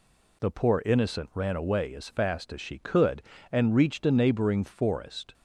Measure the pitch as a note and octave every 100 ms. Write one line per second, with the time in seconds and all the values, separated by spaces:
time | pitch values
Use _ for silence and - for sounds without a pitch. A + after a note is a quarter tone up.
0 | _ _ _ _ G#2 - B2 G2 G#2 B2
1 | A2 - D#2 F#2+ F#2+ F2 E2+ G2+ D2 C2+
2 | - - G2 E2+ - D2 - - - F3
3 | A#2 - - - - B2 A#2 A#2 D3+ -
4 | D#3 B2+ B2 A2 G#2+ G2+ F#2+ - A#2 C#2+
5 | - - - _